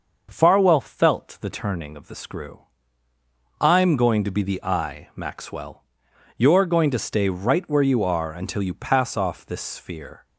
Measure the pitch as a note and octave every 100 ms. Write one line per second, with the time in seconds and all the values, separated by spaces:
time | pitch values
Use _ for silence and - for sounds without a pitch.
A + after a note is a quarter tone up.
0 | _ _ - - E3+ G3 F#3+ D3 - _
1 | E3 B2 - - G2+ - G#2 F2+ D2 D2+
2 | D#2 - - E2+ D2 C#2 _ _ _ _
3 | _ _ _ _ _ _ D3+ F3+ F#3 C3
4 | A#2+ A2 G2+ F#2+ F#2+ F#2+ - F2+ D#2 D2
5 | - - D#2+ - - D#2 D2 - _ _
6 | _ _ _ _ B2 F#3 F#3 E3+ D#3 B2+
7 | - A2 G2 F2+ G2+ D#3 - D3 C#3 B2+
8 | F#2 E2+ D#2+ E2 F#2 G#2+ F#2+ F2 - C3
9 | B2 A2+ F#2+ - - F2 - - - E2
10 | C#2 - _